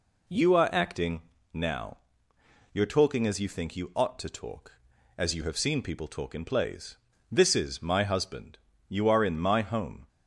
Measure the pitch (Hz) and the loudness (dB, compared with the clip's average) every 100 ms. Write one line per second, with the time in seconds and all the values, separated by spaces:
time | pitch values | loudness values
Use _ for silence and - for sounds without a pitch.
0 | _ _ _ 190 175 175 160 90 85 - | _ _ _ 2 6 6 6 2 -2 -2
1 | 85 82 - _ _ 82 82 67 53 - | -2 -2 -8 _ _ -4 -2 -2 -8 -16
2 | _ _ _ _ _ _ _ 98 104 151 | _ _ _ _ _ _ _ -2 2 4
3 | 151 123 110 98 101 - 82 92 87 - | 4 4 0 0 -4 -4 -6 -6 -6 -2
4 | 107 - 80 - 58 - - _ _ _ | -2 -2 -12 -10 -12 -12 -18 _ _ _
5 | _ - 87 85 76 - 139 151 - 78 | _ -4 -2 -2 -4 -2 -2 -2 -4 -6
6 | 78 - 67 78 82 127 65 50 - - | -6 -8 -8 -8 -4 -2 -2 -6 -16 -20
7 | _ _ _ 120 185 120 71 65 82 95 | _ _ _ 2 4 2 -2 -6 0 2
8 | 104 95 - 60 62 - _ _ _ 95 | 2 0 -2 -10 -14 -20 _ _ _ 0
9 | 107 110 104 80 92 107 104 113 76 50 | 4 4 4 0 2 2 0 -4 -6 -12
10 | - _ | -20 _